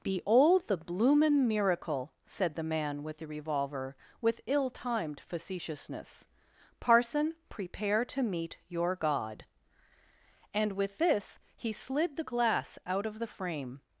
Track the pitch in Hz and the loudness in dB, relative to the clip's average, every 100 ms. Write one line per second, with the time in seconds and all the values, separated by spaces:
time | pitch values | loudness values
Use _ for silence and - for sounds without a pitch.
0 | 196 190 - 233 302 370 - 180 160 180 | -2 -2 4 6 8 4 2 -4 -2 2
1 | 247 294 311 285 247 214 196 175 - 139 | 4 6 4 4 4 2 2 0 0 -4
2 | 139 _ _ - 175 151 160 160 151 147 | -4 _ _ -2 -2 0 -2 0 -2 -4
3 | 151 156 151 151 151 143 139 143 131 - | -6 -8 -8 -8 -2 -2 0 -4 -6 -10
4 | - _ 226 226 - 285 262 - 254 233 | -20 _ -2 -2 0 0 0 -4 -2 -2
5 | 160 143 - 165 - 185 - 147 - 131 | -2 -6 -6 -8 -6 -8 -6 -8 -8 -10
6 | - - - _ _ _ - _ - 233 | -10 -18 -20 _ _ _ -20 _ 4 4
7 | 247 294 311 330 _ - 185 - 208 214 | 6 0 0 -2 _ -8 -8 -4 0 0
8 | 240 277 240 175 165 - _ 175 175 180 | 0 -2 0 0 -4 -10 _ 0 0 2
9 | 156 139 110 110 - _ _ _ _ _ | 0 0 -2 -8 -16 _ _ _ _ _
10 | _ _ _ _ _ 208 214 190 196 - | _ _ _ _ _ -2 0 0 -2 2
11 | 339 214 - - _ _ 226 214 - 269 | 2 2 -2 -18 _ _ -6 -6 -4 -2
12 | 330 294 294 240 233 165 - - - 190 | -2 -2 -6 0 2 0 -4 -12 -4 -2
13 | 214 214 226 - 180 156 127 135 _ _ | -2 -6 -8 -6 -6 -4 -6 -10 _ _